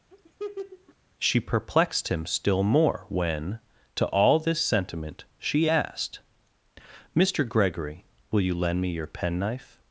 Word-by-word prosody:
She - - +3
perplexed 165 +2 +1
him 80 0 -2
still 95 +1 +1
more 115 - +3
when, 85 +3 -2 0.4
to - - +2
all 100 +10 +5
this 165 0 0
sentiment, 85 - -2
she 155 +2 +1
asked, 160 -1 0 0.9
"Mister 185 -2 +4
Gregory, 90 - -1 0.3
will 105 -3 +3
you 90 -1 0
lend 90 +1 0
me 90 - -1
your 80 -2 -4
penknife?" 90 - -4
95 Hz, 120 wpm, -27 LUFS, -, 0.9 s, all